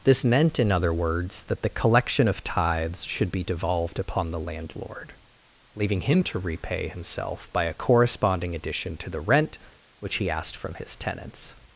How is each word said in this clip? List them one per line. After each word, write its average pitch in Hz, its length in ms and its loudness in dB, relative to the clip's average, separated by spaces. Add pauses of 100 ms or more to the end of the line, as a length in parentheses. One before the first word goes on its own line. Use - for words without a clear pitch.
This 135 220 8
meant, 135 340 4
in 110 120 4
other 85 220 4
words, 85 500 -2
that - 180 -4
the 110 80 0
collection 120 580 2
of - 160 -2
tithes 85 600 -2
should - 280 -2
be 92 120 -2
devolved 85 560 -2
upon 85 320 -2
the 82 80 -4
landlord, 80 760 -10 (640)
leaving 101 260 0
him 156 220 4
to - 160 -2
repay 85 480 -4
himself - 680 -4
by 87 120 0
a 82 80 -2
corresponding 95 840 2
addition 80 420 -6
to - 120 -8
the 82 120 -6
rent 139 380 2 (400)
which - 160 -4
he 92 160 -2
asked 80 240 -4
from 87 200 -10
his - 200 -4
tenants. - 600 -8 (200)